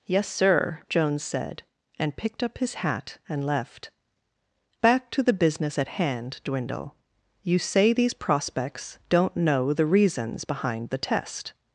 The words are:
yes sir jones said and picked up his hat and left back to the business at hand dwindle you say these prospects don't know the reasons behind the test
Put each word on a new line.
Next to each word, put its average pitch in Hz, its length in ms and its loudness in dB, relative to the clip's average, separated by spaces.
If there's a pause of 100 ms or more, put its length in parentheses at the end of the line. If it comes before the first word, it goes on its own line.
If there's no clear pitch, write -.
yes 190 200 0
sir 170 600 2
jones 151 340 2
said - 400 -6 (360)
and 147 180 -4
picked - 240 -6
up 233 160 -6
his - 180 -4
hat - 420 -4 (120)
and 143 160 -2
left - 460 -4 (880)
back 254 320 4
to 269 100 0
the 240 120 4
business 160 440 0
at 139 100 0
hand 131 560 -2
dwindle 135 500 -6 (480)
you 180 160 2
say 202 340 2
these 240 220 2
prospects - 840 -4 (120)
don't 180 260 4
know 147 380 2
the 156 120 2
reasons 170 580 2
behind 120 480 -4
the 135 80 -2
test - 560 -6 (200)